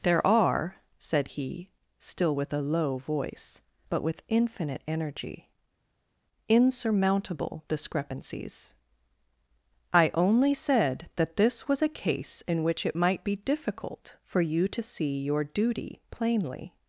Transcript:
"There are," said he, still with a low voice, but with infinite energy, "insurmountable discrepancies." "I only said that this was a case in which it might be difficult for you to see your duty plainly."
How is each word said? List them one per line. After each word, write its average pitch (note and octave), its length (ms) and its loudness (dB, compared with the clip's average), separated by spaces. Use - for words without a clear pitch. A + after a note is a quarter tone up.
"There F3 220 2
are," F3+ 520 2
said - 320 0
he, C#3 400 -8
still D#3+ 360 0
with C#3 180 -2
a D3 80 0
low C#3+ 360 0
voice, - 640 -6
but E3 140 -2
with D#3+ 260 -4
infinite A3 600 0
energy, D#3 640 -6
"insurmountable G3 1200 2
discrepancies." - 1040 -6
"I E3+ 220 6
only A#3 400 4
said G3+ 640 0
that E3 200 0
this A#3 300 2
was C#4+ 160 0
a D#4 140 -2
case - 500 -4
in E3 160 0
which E3 240 -2
it - 80 -2
might F3 300 0
be G3+ 120 -2
difficult - 880 -6
for - 180 -2
you E3 280 0
to A3+ 140 -6
see C#3 420 -4
your D3 180 0
duty - 580 -4
plainly." G#3 640 -4